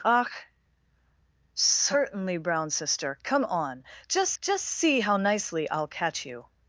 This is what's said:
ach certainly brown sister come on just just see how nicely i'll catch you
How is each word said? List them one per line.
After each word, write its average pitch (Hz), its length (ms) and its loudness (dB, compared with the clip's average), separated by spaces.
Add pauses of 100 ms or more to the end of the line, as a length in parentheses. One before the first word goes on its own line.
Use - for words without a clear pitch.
ach 240 280 4 (1200)
certainly 196 840 0
brown 160 340 0
sister 143 500 -2
come 269 240 2
on 139 380 -2 (240)
just 381 320 0
just 392 260 -2
see 294 360 2
how 202 160 2
nicely 196 520 0
i'll 151 200 -2
catch - 360 -4
you 120 220 -12 (220)